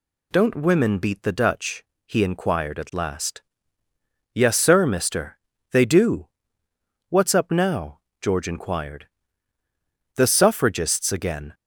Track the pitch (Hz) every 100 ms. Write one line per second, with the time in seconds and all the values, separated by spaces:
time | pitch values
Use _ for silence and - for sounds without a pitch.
0 | _ _ _ 170 226 147 160 175 113 101
1 | 104 101 107 92 113 - - - _ _
2 | _ 120 95 90 - 85 76 73 78 92
3 | 80 73 - - _ _ _ _ _ _
4 | _ _ _ - 120 - - 185 165 90
5 | - 90 73 _ _ _ _ 127 120 170
6 | 233 80 78 _ _ _ _ _ _ _
7 | _ 180 190 190 - 170 190 131 76 -
8 | _ _ 104 92 90 85 - 87 73 71
9 | - _ _ _ _ _ _ _ _ _
10 | _ - 127 - 196 - 120 90 80 -
11 | - 92 92 76 73 -